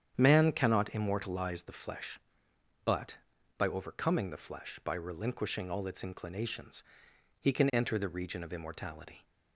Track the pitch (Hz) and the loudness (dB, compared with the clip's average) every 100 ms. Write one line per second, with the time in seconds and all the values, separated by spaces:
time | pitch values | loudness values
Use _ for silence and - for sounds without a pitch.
0 | _ - 131 156 160 151 123 110 104 110 | _ 4 8 8 6 4 4 4 2 0
1 | 104 98 98 92 90 87 - - - 87 | 0 0 0 -2 -2 -4 -8 -10 -10 -8
2 | - - _ _ _ _ _ _ - 87 | -10 -14 _ _ _ _ _ _ 0 0
3 | - - _ _ _ _ 98 95 82 - | -2 -16 _ _ _ _ 0 0 -6 -2
4 | 160 170 95 73 - 71 - - - 85 | 0 2 0 -8 -10 -12 -12 -8 -4 -4
5 | 87 82 113 - 101 - 90 92 95 - | -4 -4 -4 -2 -4 -2 -2 -2 -4 -4
6 | 95 92 87 90 113 - - - - - | -8 -8 -8 -4 -4 -6 -10 -14 -16 -20
7 | - _ _ _ 139 127 139 120 117 107 | -20 _ _ _ 0 4 4 4 2 0
8 | 95 87 90 90 80 85 80 82 87 78 | 0 -4 -4 -6 -6 -6 -8 -8 -8 -8
9 | 78 - _ _ _ | -14 -18 _ _ _